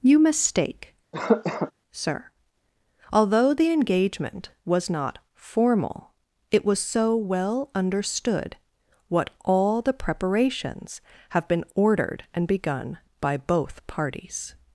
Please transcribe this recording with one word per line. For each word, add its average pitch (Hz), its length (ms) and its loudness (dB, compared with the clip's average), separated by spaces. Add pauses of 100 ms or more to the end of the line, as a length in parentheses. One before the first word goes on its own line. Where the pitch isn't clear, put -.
"You 277 140 8
mistake, - 760 2 (960)
sir. - 380 -8 (800)
Although 220 400 4
the 320 180 2
engagement 190 800 -2 (160)
was 175 240 0
not 151 300 -4 (160)
formal, - 800 -2 (380)
it 214 140 2
was 202 140 0
so 226 360 0
well 208 600 -2
understood 190 800 -2 (520)
what 170 200 0 (160)
all 196 380 2
the 262 100 0
preparations - 1080 -4 (280)
have 170 160 0
been 170 180 0 (100)
ordered 196 580 0
and 170 160 -2
begun 165 500 -4 (220)
by 143 160 0
both 156 500 -2
parties. - 680 -8 (200)